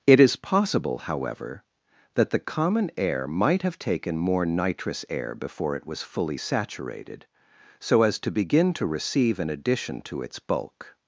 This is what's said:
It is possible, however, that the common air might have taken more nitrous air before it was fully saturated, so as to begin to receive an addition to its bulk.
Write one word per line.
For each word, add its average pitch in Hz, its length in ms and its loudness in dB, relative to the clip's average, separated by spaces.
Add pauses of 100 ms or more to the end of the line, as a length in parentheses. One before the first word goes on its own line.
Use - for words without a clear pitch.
It 135 120 10
is 131 160 8
possible, 80 640 -2
however, 65 640 -6 (520)
that 117 160 2
the 110 80 0
common 185 580 0
air 69 300 -2
might 104 340 2
have 180 180 -4
taken 85 380 -2
more 90 280 0
nitrous 87 640 -2
air 60 260 -6
before 71 400 -6
it 67 100 -10
was 78 180 -8
fully 78 340 -6
saturated, 65 880 -8 (540)
so 113 240 4
as 107 160 2
to 113 120 -4
begin 143 440 2
to 101 120 -2
receive 101 520 0
an 82 100 -2
addition 73 540 -4
to 71 180 -8
its - 180 -10
bulk. - 560 -6 (120)